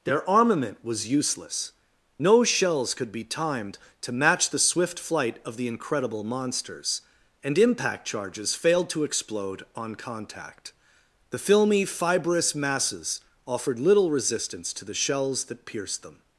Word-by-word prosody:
Their 150 +6 -1
armament 215 - +3
was 110 -2 -4
useless. 145 +3 -1 0.4
No 225 +6 +7
shells 185 -8 +2
could 125 -5 -7
be 115 0 -9
timed 135 - -5 0.2
to 125 - -7
match 155 +7 +4
the 145 - -3
swift 175 +1 +4
flight 155 -10 -2
of 120 -1 -11
the 125 -1 -3
incredible 115 -2 -4
monsters, 125 +3 -4 0.4
and 140 +1 -2
impact 240 0 +2
charges 100 +1 -3
failed 175 +1 +2
to 155 -3 -2
explode 100 -8 -4
on 115 -2 -9
contact; 110 -2 -12 0.6
the 125 - -5
filmy, 205 +2 +5
fibrous 170 -2 +1
masses 135 - -1 0.3
offered 125 -1 -3
little 195 +6 +5
resistance 135 -8 -2
to - - -10
the - - -10
shells 135 -3 0
that - - -14
pierced - - -6
them. - - -21
140 Hz, 145 wpm, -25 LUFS, 115-175 Hz, 0.6 s, No